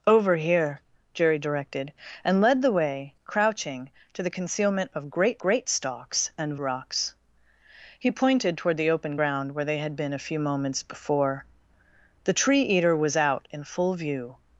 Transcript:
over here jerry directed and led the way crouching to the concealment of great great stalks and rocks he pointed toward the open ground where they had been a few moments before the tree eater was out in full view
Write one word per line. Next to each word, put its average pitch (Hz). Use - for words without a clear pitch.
over 208
here 160
jerry 160
directed 143
and 190
led 254
the 269
way 147
crouching 160
to 190
the 175
concealment 190
of 143
great 208
great 190
stalks -
and 151
rocks 131
he 247
pointed 247
toward 165
the 160
open 151
ground 143
where 147
they 151
had 151
been 143
a 139
few 160
moments 139
before 139
the 190
tree 277
eater 170
was 151
out 147
in 147
full 180
view 139